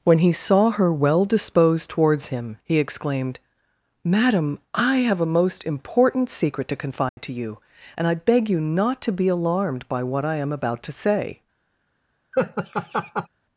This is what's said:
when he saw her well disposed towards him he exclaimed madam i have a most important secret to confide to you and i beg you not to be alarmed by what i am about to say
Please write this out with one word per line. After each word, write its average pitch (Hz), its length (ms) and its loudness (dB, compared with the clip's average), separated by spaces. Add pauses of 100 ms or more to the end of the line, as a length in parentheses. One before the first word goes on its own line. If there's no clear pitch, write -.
when 165 160 6
he 175 140 6
saw 208 380 4
her 190 200 2
well 151 340 2
disposed 165 640 2
towards 151 380 0
him 120 340 -8
he 160 160 0
exclaimed 135 580 -4 (680)
madam 180 540 0 (160)
i 254 280 2
have 214 200 0
a 165 160 0
most 180 260 0
important 247 640 0
secret - 420 -4
to 139 120 -6
confide 135 400 -6
to - 120 -12
you 113 260 -8 (380)
and 170 100 0
i 170 60 0
beg 220 360 0
you 170 120 0
not 180 400 -2
to 220 100 -2
be 185 160 0
alarmed 170 640 -2
by 127 140 -2
what 135 200 -4
i 156 140 -2
am 143 160 -4
about 120 300 -4
to 143 100 -10
say - 480 -4 (2250)